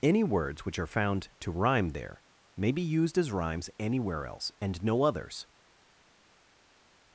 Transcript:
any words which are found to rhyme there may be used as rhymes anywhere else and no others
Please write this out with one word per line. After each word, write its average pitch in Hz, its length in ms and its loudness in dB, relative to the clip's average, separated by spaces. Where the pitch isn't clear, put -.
any 190 200 6
words 80 420 0
which 87 140 -4
are 82 80 -2
found 101 420 0
to 92 100 -4
rhyme 101 380 2
there 64 340 -10
may 101 160 2
be 151 100 -2
used 160 360 2
as 151 160 2
rhymes 82 440 -2
anywhere 107 480 -2
else - 240 -8
and 95 200 -4
no 110 220 2
others - 440 -2